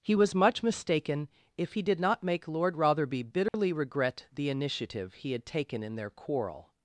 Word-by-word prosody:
He 215 - +3
was 205 -2 +5
much 200 +6 +6
mistaken 155 -9 0 0.3
if 175 - -3
he 215 - -1
did 195 -2 +2
not 195 +5 +3
make 175 -2 -1
Lord 165 +2 0
Rotherby 150 -4 +3
bitterly 190 - +1
regret 135 -4 -1
the 145 +2 -3
initiative 135 -9 -3
he 140 - -6
had 120 -1 -4
taken 140 -8 -4
in 110 +1 -7
their 105 -2 -6
quarrel. - - -5
155 Hz, 185 wpm, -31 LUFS, 130-185 Hz, 0.3 s, much